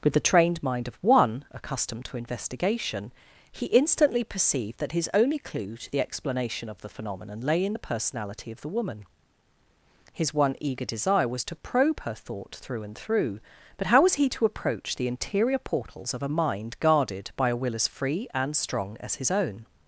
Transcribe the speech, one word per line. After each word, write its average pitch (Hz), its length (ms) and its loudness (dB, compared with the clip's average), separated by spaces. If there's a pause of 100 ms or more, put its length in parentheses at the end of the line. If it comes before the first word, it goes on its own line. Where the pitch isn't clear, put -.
With 147 100 4
the 151 60 4
trained 170 440 4
mind 123 240 -2
of 120 140 -12
one 143 420 6 (100)
accustomed - 520 -6
to - 120 -8
investigation, 120 920 -4 (400)
he - 160 -6
instantly 269 560 4
perceived 127 560 -2
that 151 140 -4
his 165 200 0
only 262 240 4
clue 113 400 -6
to - 140 -12
the 139 80 0
explanation 127 720 -2
of 107 120 -10
the 107 80 -10
phenomenon 104 520 -8
lay 156 220 2
in 208 120 -2
the 220 60 -6
personality 110 720 -6
of 110 100 -10
the 147 80 -8
woman. 165 360 -4 (1080)
His 160 200 -2
one 143 280 2
eager 131 240 -4
desire 151 420 0
was 123 180 -4
to 165 100 -8
probe 285 460 0
her 110 140 -4
thought - 400 -10
through 117 280 -6
and 104 140 -10
through, 147 420 0 (380)
but 180 100 -2
how 247 160 8
was 370 120 4
he 285 140 4
to - 160 0
approach - 500 -2
the 123 120 0
interior 214 520 0
portals - 540 -4
of 131 100 -4
a 139 60 -2
mind 117 500 0
guarded 139 560 2
by 131 140 2
a 120 80 2
will 120 180 -2
as - 120 0
free 151 460 -2
and 139 220 -2
strong 104 460 -2
as - 140 -6
his - 160 -2
own? 117 340 -2 (220)